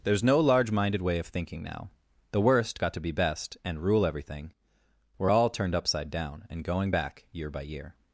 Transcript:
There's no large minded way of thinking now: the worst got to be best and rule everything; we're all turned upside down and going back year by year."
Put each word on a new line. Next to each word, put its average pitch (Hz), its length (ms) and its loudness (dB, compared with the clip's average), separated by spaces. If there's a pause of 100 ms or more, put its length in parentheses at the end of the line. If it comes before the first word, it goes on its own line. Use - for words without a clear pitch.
There's 104 200 2
no 131 160 6
large 127 320 4
minded 101 300 2
way 87 180 2
of 82 80 -4
thinking 85 340 -6
now: 78 300 -10 (400)
the 104 100 2
worst 120 380 4
got 87 160 -2
to 85 60 -8
be 82 120 -4
best 78 520 -2
and 82 180 -4
rule 101 240 4
everything; 76 480 -6 (640)
we're 95 140 2
all 117 200 4
turned 92 240 -2
upside 76 360 -2
down 78 400 -8
and 82 140 -8
going 92 280 -2
back 82 420 -4
year 78 180 -8
by 73 120 -8
year." 76 340 -10 (180)